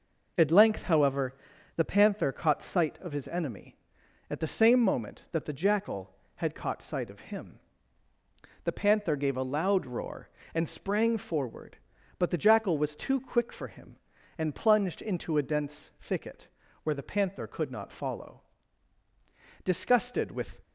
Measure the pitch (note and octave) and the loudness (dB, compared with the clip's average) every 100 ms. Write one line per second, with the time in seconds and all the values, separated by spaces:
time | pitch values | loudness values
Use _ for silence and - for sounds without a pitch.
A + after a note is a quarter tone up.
0 | _ _ _ - D3 E3+ A3 G3+ - D#3+ | _ _ _ 0 6 6 6 2 0 4
1 | C#3 C#3 C3 - - - - - D#3+ G3+ | 4 2 -4 -6 -20 -20 -10 -4 0 4
2 | G#3 G3+ C#3+ - E3 D3 - F3+ D#3+ - | 4 4 -2 0 0 0 0 0 0 -2
3 | E3+ C#3+ C3+ E3+ D3+ G#2 A#2 _ _ _ | -6 -6 -4 -4 -4 -6 -14 _ _ _
4 | _ _ _ D#3 D#3+ - A3+ B3+ A3+ C3+ | _ _ _ -6 -4 4 6 6 4 0
5 | A2 - - E3 D3+ C#3 F#3+ G#3 D#3+ G2 | -4 -12 -6 -4 -4 0 0 0 -2 -8
6 | F#2 _ _ _ D#3+ - D3+ - - C#3+ | -8 _ _ _ -4 -2 -4 -4 -4 -4
7 | A#2+ G2+ - G3+ G2 - _ _ _ _ | -4 -10 -10 -10 -10 -18 _ _ _ _
8 | _ _ _ _ - - - - G3+ G#3+ | _ _ _ _ -20 -6 -6 0 2 2
9 | F3 D3 C#3 B2+ C3 C#3+ F#3 G3+ C3 B2 | 0 0 0 -2 -2 -2 2 0 0 -6
10 | - - - _ - E3 E3 - - G#3 | -6 -10 -14 _ -6 -4 -4 -4 -2 0
11 | A3+ A3+ - D#3 B2+ - - - _ _ | 0 0 -2 -2 -2 -6 -16 -20 _ _
12 | _ _ F3 E3+ G#3+ A3 G#3+ D3+ D3 - | _ _ -2 2 4 4 4 0 0 -2
13 | - C4+ - A#3+ A#3 - B2+ - - - | -2 -2 0 -2 -2 -10 -10 -10 -18 -20
14 | _ _ _ - D#3 - A3 G#3+ F#3+ - | _ _ _ -4 -4 0 4 4 2 -4
15 | A3 F3+ - D3+ C#3 D3+ D3 - - _ | -4 -4 0 -2 2 -2 -2 -8 -16 _
16 | - G#2+ - - - _ _ _ - C#3+ | -6 -4 -4 -14 -20 _ _ _ -4 -4
17 | - G#3 G3 F#3+ A2+ - C#3+ A#2+ G2 - | -2 -2 -2 -2 -8 -4 -4 -4 -8 -6
18 | C#3 A2 - - _ _ _ _ _ _ | -6 -6 -10 -16 _ _ _ _ _ _
19 | _ _ _ _ - - - F3 - B3 | _ _ _ _ -20 -6 -2 -2 2 2
20 | - E3 G2+ A#2 - - _ | 2 -4 -2 -4 -6 -10 _